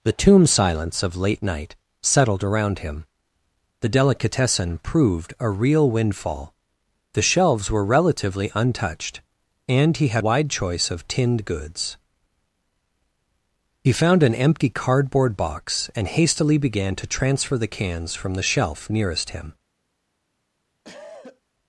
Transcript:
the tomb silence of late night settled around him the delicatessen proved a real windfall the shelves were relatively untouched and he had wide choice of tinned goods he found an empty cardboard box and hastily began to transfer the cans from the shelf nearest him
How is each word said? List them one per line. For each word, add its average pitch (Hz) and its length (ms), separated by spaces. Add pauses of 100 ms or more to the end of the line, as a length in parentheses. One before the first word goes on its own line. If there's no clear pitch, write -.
the 110 100
tomb 190 340
silence 85 560
of 90 120
late 98 280
night 82 320 (260)
settled 110 420
around 104 360
him 78 260 (760)
the 113 80
delicatessen 117 880
proved 98 600
a 123 80
real 131 440
windfall 98 640 (580)
the - 80
shelves 131 480
were 107 160
relatively 107 720
untouched 107 680 (460)
and 143 280
he 156 120
had 110 160
wide 123 280
choice 87 420
of 87 160
tinned 120 380
goods 78 520 (1800)
he 131 120
found 170 300
an 117 120
empty 127 340
cardboard 131 680
box - 580
and 104 140
hastily 156 480
began 104 400
to - 100
transfer 135 500
the 110 120
cans 85 440
from 95 200
the 92 100
shelf - 460
nearest 104 400
him 78 260 (2250)